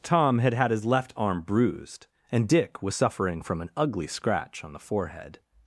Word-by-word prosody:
Tom 150 -8 +4
had 125 0 +3
had 120 0 +2
his 110 -1 -1
left 130 +2 +1
arm 100 -5 -1
bruised 110 +8 -1 0.2
and 115 -2 +2
Dick 165 -2 +2
was 95 0 -3
suffering 95 -10 0
from 90 -3 -5
an 85 - -10
ugly 145 -11 -1
scratch - - -3
on - - -14
the - - -14
forehead. - - -6
115 Hz, 190 wpm, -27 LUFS, 95-130 Hz, 0.2 s, Tom